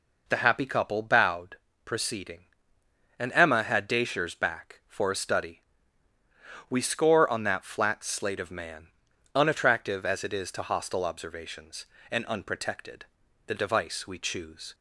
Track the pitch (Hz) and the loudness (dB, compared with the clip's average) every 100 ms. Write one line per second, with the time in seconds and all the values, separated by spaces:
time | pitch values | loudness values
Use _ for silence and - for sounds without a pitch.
0 | _ _ _ 110 120 - 123 120 98 104 | _ _ _ 2 4 2 0 -2 0 -2
1 | 113 120 98 85 90 - _ _ - 113 | 4 6 6 2 -10 -20 _ _ -8 -4
2 | - 110 90 85 _ _ _ _ _ _ | -4 -6 -10 -16 _ _ _ _ _ _
3 | _ _ 123 147 170 117 110 110 101 120 | _ _ 0 4 6 4 2 0 2 -2
4 | 120 98 85 - 92 82 - - _ - | 0 -4 -6 -2 -4 -4 -18 -20 _ -2
5 | 98 98 - 98 85 82 _ _ _ _ | -2 0 0 0 -2 -16 _ _ _ _
6 | _ _ _ _ - - - 127 - - | _ _ _ _ -20 -20 -2 -2 -2 2
7 | 156 160 160 113 107 95 - - 107 107 | 6 8 6 2 0 -2 -4 0 0 0
8 | - - 101 95 90 90 82 80 82 _ | -6 -4 -4 -4 -8 -8 -10 -14 -20 _
9 | _ _ _ 139 151 147 135 113 - 98 | _ _ _ 2 2 4 4 4 0 -2
10 | 95 95 101 101 90 - 95 95 - 95 | -2 -2 -2 -4 -4 -8 -4 -4 -2 -2
11 | 87 80 85 82 80 - 80 - - - | -2 -4 -10 -10 -12 -14 -14 -16 -16 -20
12 | - 117 113 110 - 92 - 101 - - | -6 -6 -4 -8 -6 -6 -6 -6 -12 -18
13 | - _ _ _ - 110 104 110 87 - | -20 _ _ _ -8 -4 2 0 0 -10
14 | - 90 - 98 80 80 - - | -10 -8 -6 -6 -10 -14 -16 -16